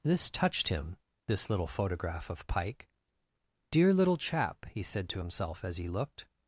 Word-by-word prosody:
this 170 +3 +4
touched 185 -2 +3
him, 85 0 -4 0.3
this - - +3
little 95 -6 0
photograph 85 -3 -4
of - - -10
Pike. - - -4 0.8
"Dear 175 +5 +7
little 185 -2 +5
chap," 160 0 -1
he 105 - -6
said 95 0 -1
to 95 - -3
himself 90 -2 -4
as 90 -2 -4
he 85 -1 -5
looked. - - -5
95 Hz, 165 wpm, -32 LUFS, -, 0.8 s, Dear